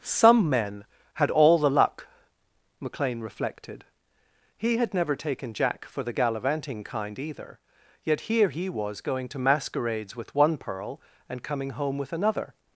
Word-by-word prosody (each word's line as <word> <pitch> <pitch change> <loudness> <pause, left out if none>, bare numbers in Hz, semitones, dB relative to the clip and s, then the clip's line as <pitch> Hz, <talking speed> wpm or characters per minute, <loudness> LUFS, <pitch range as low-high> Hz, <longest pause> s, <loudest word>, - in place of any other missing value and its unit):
Some 225 -6 +7
men 105 -6 -1 0.3
had - - +2
all 155 +2 +7
the 150 -1 +4
luck, 140 - +2 0.7
McLean 125 -4 -3
reflected. 110 -2 -7 0.7
He 230 +2 +1
had 235 -4 -1
never 170 -5 +1
taken 135 -4 -5
Jack - - -1
for - - -6
the 120 - -5
gallivanting 130 +1 -1
kind, 105 -1 -6
either, 150 +2 -9 0.4
yet 155 -1 +1
here 220 -3 +3
he 175 +4 -5
was 105 - -5
going 130 -1 -3
to 135 +3 -9
masquerades 120 -6 0
with 115 - -10
one 150 +2 +4
pearl 95 -6 -8 0.3
and 125 -1 -8
coming 140 -2 -4
home 140 0 -3
with 140 +3 -6
another... 210 +6 -1
140 Hz, 155 wpm, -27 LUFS, 115-155 Hz, 0.7 s, Some